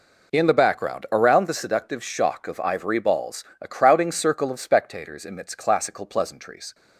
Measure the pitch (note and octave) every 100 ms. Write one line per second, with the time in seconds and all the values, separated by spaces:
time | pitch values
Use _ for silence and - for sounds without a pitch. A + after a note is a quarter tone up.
0 | _ _ _ C#3+ E3 D3 B2 - D2+ B1+
1 | - A2 A#2+ D#3 F3 D3 A#2+ A2 - C3
2 | - - F#2 - - - F2+ F#2 F2+ A2+
3 | G#2 D#2+ A#1 - - _ - - C3 D#3+
4 | E3+ - D#3+ D3+ C3+ B2+ - A#2 - F#2
5 | D#2 D2 E2+ F2+ - - - G2+ - -
6 | G2 A2 G2+ C#2 - - - _ _